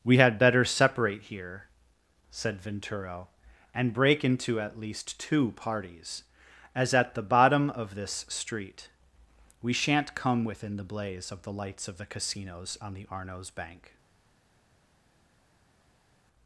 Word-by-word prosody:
'We 125 +2 +7
had 125 -5 +8
better 125 0 +8
separate 120 -7 +3
here,' 95 -2 -12 0.6
said 110 -4 -5
Venturo, 100 -3 -8 0.5
'and 120 0 0
break 140 +5 +5
into 125 -3 +1
at 105 +1 -7
least 110 -1 -8
two 145 -8 +1
parties, 95 -7 -7 0.5
as 130 0 +1
at 125 -1 +4
the 115 - -3
bottom 130 +6 +6
of 115 -7 -8
this 100 -2 -5
street 100 -5 -7 0.7
we 120 +1 -1
shan't 145 +3 +2
come 125 -3 +1
within 105 -1 -7
the 100 - -8
blaze 95 -2 -8
of 95 -4 -13
the 105 - -9
lights 100 +1 -8
of 105 -4 -12
the 105 - -11
casinos 95 -3 -6
on 105 -2 -11
the 95 +2 -14
Arno's 95 -1 -10
bank.' 85 -1 -13
105 Hz, 135 wpm, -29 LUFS, 95-125 Hz, 0.7 s, had